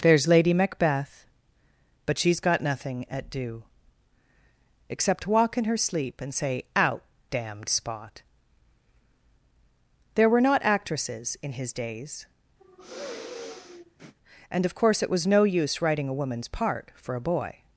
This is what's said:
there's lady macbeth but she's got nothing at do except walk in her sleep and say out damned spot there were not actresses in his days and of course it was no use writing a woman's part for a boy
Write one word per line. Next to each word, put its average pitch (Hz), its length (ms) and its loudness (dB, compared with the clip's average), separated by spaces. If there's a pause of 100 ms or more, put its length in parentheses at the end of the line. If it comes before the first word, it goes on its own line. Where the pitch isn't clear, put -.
there's 160 260 6
lady 170 240 8
macbeth 170 720 0 (800)
but 139 100 -2
she's 170 220 2
got 175 220 2
nothing 131 460 -4
at 135 220 -8
do 117 340 -6 (1300)
except - 380 -2
walk 226 300 2
in 233 80 -2
her 226 120 0
sleep 143 420 -4
and 135 140 -8
say 131 300 -4 (120)
out 156 280 0 (260)
damned 107 400 -6
spot - 540 -6 (1900)
there 220 120 6
were 240 140 6
not 269 220 4
actresses 139 760 -2
in 143 120 -6
his 123 180 -6
days 117 540 -10 (2250)
and 175 140 0
of 180 100 -4
course 220 260 2
it - 80 -2
was 170 160 0
no 202 200 6
use 175 360 0
writing 151 260 0
a 135 60 -4
woman's 131 340 -4
part - 480 -4
for - 200 -8
a 123 60 -6
boy 123 420 -4 (140)